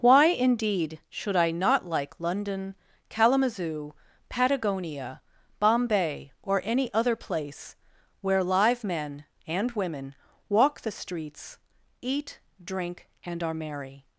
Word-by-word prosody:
Why, 260 +5 +10
indeed, 220 - +2
should 200 -2 -4
I 170 -2 +4
not 180 +3 +3
like 160 -5 -3
London, 195 +2 -3 0.4
Kalamazoo, 220 - +2 0.4
Patagonia, 195 - -1 0.4
Bombay, 210 - +2
or 195 0 +1
any 240 +3 +1
other 230 +2 +2
place 145 -8 -6 0.5
where 190 -1 +2
live 210 +7 +3
men 150 -6 -4 0.2
and 200 +9 -1
women 145 -9 -4 0.3
walk 235 +8 +4
the 220 - -3
streets, 160 -6 -8 0.4
eat, 280 +4 -3 0.2
drink, 180 -1 -6 0.2
and 170 -1 -5
are 160 -1 -1
merry? 140 -4 -8
190 Hz, 115 wpm, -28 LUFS, 160-230 Hz, 0.5 s, Why